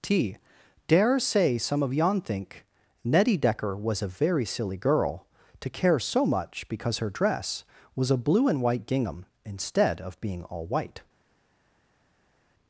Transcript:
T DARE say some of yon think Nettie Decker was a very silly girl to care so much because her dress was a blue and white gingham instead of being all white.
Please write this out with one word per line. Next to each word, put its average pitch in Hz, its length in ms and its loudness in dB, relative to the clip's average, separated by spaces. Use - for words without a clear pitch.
T 139 360 0
DARE 226 320 4
say 160 400 2
some 147 240 0
of 131 100 -2
yon 180 280 2
think - 440 -6
Nettie 180 340 4
Decker 107 400 0
was 107 240 -2
a 101 60 -2
very 143 380 0
silly 98 320 -4
girl 95 500 0
to - 100 -8
care 175 300 2
so 269 260 0
much 101 420 -2
because 117 300 -4
her 107 140 -4
dress - 540 -2
was 131 140 0
a 135 80 4
blue 175 300 2
and 147 160 0
white 120 240 0
gingham 98 400 -2
instead 101 560 0
of 90 180 -10
being 90 260 -6
all 82 200 -8
white. 113 380 -4